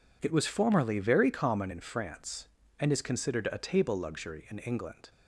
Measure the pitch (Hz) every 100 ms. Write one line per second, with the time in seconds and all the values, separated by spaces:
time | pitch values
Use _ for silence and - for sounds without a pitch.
0 | _ _ 139 160 - - 226 196 113 107
1 | 98 147 262 - 135 104 95 82 - 120
2 | 95 - - - - _ _ _ 147 139
3 | - 120 - 123 - 107 - 190 143 98
4 | 80 80 - 78 - 104 117 120 85 -
5 | - _